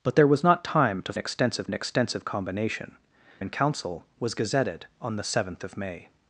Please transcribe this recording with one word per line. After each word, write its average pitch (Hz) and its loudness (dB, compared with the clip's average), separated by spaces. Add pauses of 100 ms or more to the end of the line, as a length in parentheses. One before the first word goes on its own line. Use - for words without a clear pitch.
But 127 0
there 151 8
was 143 4
not 175 6
time 107 2
to 101 -8
extensive 107 -2
an 98 -4
extensive - -2
combination. 101 -4 (420)
In 98 -8
Council 104 -2 (140)
was 117 -2
gazetted 107 -2 (160)
on 113 -4
the 101 -6
seventh 92 -4
of 95 -10
May. 95 -10 (220)